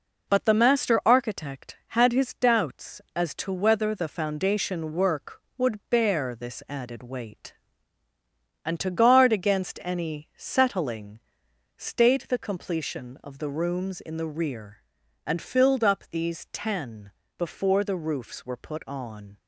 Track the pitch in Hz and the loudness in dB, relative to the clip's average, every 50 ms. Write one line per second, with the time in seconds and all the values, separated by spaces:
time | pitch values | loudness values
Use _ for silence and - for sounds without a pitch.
0 | _ _ _ _ _ _ 196 196 _ - 214 214 233 254 285 269 - - 233 - | _ _ _ _ _ _ 0 2 _ 4 4 6 6 6 4 2 2 2 2 4
1 | _ - 247 262 - - - - 156 143 135 - - - - _ _ _ - 226 | _ 4 4 4 4 -2 -6 -4 -6 -8 -8 -10 -14 -20 -20 _ _ _ 2 4
2 | 240 254 233 254 269 - - _ - 240 233 220 180 135 - _ - - - - | 4 4 4 2 0 0 -2 _ 2 4 4 4 2 -2 -6 _ -16 -16 -16 -18
3 | - _ _ 170 180 160 - - - 196 190 180 190 220 220 202 220 214 214 - | -20 _ _ -2 -2 -2 -2 -8 -6 -6 -4 2 4 4 4 4 2 -4 -2 -2
4 | 175 151 - - 156 151 151 147 185 190 208 202 - - 196 165 160 156 156 170 | -4 -4 -2 -4 -4 -4 -2 0 0 0 0 0 -2 -4 -4 -4 -4 -4 0 0
5 | 190 185 160 143 _ - - _ _ _ _ - 254 254 214 208 _ _ 240 233 | 2 2 0 -2 _ -14 -18 _ _ _ _ 0 0 0 0 -4 _ _ 0 2
6 | 226 214 190 156 135 127 120 117 120 123 - - - - 143 139 127 113 120 117 | 2 2 2 0 0 -2 -4 -6 -8 -8 -8 -10 -10 -8 -6 -6 -6 -6 -10 -12
7 | 127 120 131 127 117 107 - _ - - _ _ _ _ _ _ _ _ _ _ | -10 -8 -8 -8 -8 -10 -12 _ -20 -20 _ _ _ _ _ _ _ _ _ _
8 | _ _ _ _ _ _ _ _ _ _ _ _ _ 160 170 165 - 190 185 - | _ _ _ _ _ _ _ _ _ _ _ _ _ -6 -6 -4 -4 -4 2 4
9 | 226 240 254 262 262 247 220 190 175 202 196 190 185 - - - - 175 180 175 | 6 6 8 8 6 6 2 2 2 0 0 0 -2 -4 -8 -8 -6 -4 -4 -2
10 | 170 160 156 147 - _ _ _ - - - 262 262 247 - 175 156 127 113 110 | -2 -4 -6 -8 -10 _ _ _ -14 -2 2 2 2 2 2 -2 -2 -2 -4 -6
11 | 104 101 104 113 _ _ _ _ _ _ _ _ _ _ _ _ - - - - | -8 -14 -16 -18 _ _ _ _ _ _ _ _ _ _ _ _ -14 -10 2 4
12 | 233 240 262 262 - _ 247 - - - 190 175 - - 175 160 147 - - 143 | 4 6 6 2 0 _ -4 -4 -2 -6 -6 -6 -4 -4 -4 -4 -4 -6 -8 -8
13 | 127 120 131 - - 147 135 139 156 147 139 156 170 175 175 180 185 190 185 - | -10 -10 -12 -12 -12 -14 -10 -6 -6 -4 -2 -2 -2 0 -2 -2 -2 -4 -6 -8
14 | - 160 160 160 165 156 147 160 170 151 127 113 107 101 101 _ _ _ _ _ | -8 -8 -6 -4 -4 -4 -2 -2 -2 -2 -2 -6 -10 -14 -16 _ _ _ _ _
15 | _ _ _ _ _ - 165 165 - - - 254 254 269 269 240 220 208 196 _ | _ _ _ _ _ -4 -4 -4 -4 0 4 4 6 6 4 4 2 2 2 _
16 | - _ - 165 165 170 165 - - _ - - - 220 208 180 139 120 110 107 | -6 _ -4 -2 -2 -2 -4 -6 -12 _ -12 -8 -4 -4 -2 -2 -4 -6 -10 -12
17 | 101 95 _ _ _ _ _ _ - - - - 202 190 190 196 202 202 190 175 | -14 -16 _ _ _ _ _ _ -6 -6 -4 -2 2 2 2 2 2 0 -4 -2
18 | 156 156 151 135 113 - - - - 123 123 - - - 156 - - - 143 135 | -2 -2 -2 -2 -4 -8 -14 -12 -8 -8 -8 -8 -8 -8 -8 -8 -6 -6 -6 -6
19 | 127 113 110 107 101 101 101 _ _ | -6 -8 -8 -10 -12 -14 -16 _ _